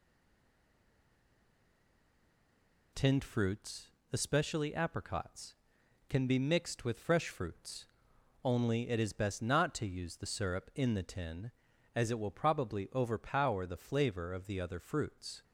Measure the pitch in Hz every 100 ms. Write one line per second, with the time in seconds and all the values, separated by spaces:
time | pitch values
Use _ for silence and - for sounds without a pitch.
0 | _ _ _ _ _ _ _ _ _ _
1 | _ _ _ _ _ _ _ _ _ _
2 | _ _ _ _ _ _ _ _ _ -
3 | 139 135 - - 95 104 - - - _
4 | _ - - 143 151 160 147 - 165 -
5 | - 82 - - - _ _ _ _ _
6 | _ 139 131 127 135 170 - - 120 113
7 | - 170 - - 87 - - - - _
8 | _ - _ _ 131 123 120 113 120 117
9 | 110 - 104 - 110 147 170 - 107 90
10 | 85 - - - 98 90 - - 127 104
11 | 87 98 82 82 117 _ _ _ _ 117
12 | 113 117 104 - 151 156 117 107 98 131
13 | 120 110 - 135 143 98 90 87 - 139
14 | 139 92 85 92 95 95 87 90 - 151
15 | 104 - - - _